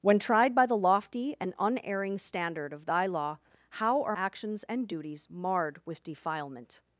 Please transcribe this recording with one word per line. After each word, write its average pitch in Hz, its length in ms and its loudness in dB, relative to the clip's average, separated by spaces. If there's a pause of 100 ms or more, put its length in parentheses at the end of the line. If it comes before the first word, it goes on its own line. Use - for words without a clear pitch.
When 202 160 6
tried 240 380 4
by 254 100 8
the 240 120 0
lofty 208 600 2
and 185 200 -4
unerring 196 580 -2
standard 165 560 -4
of 151 140 -16
Thy 175 180 2
law, 156 320 -2 (320)
how 240 320 0
are 214 140 -2
actions 202 520 -4
and 240 220 -4
duties 151 440 -10
marred 175 520 -2
with 160 200 -10
defilement! 143 800 -8 (180)